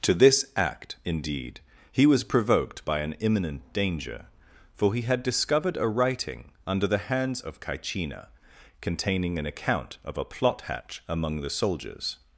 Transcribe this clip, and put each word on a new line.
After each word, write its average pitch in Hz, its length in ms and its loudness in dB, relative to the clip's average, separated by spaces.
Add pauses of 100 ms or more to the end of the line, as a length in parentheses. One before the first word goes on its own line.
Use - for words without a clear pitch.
To 98 120 4
this 131 300 8 (100)
act, - 480 -4
indeed, 73 560 -4 (320)
he 131 140 4
was 139 180 6
provoked 107 640 2
by 76 140 0
an 76 200 -4
imminent 92 540 0
danger; 78 540 -4 (500)
for 104 160 4
he 120 80 -2
had 123 220 0
discovered 151 520 0
a 113 120 0
writing 113 640 -2 (140)
under 95 220 0
the 98 100 2
hands 131 440 -2
of - 180 -12
Caecina, 71 680 -6 (520)
containing 90 580 0
an 76 80 -4
account 73 600 -4
of 73 120 -6
a 69 60 -4
plot - 380 -2
hatch - 480 -10
among 80 320 -2
the 71 80 -6
soldiers. 67 680 -4 (220)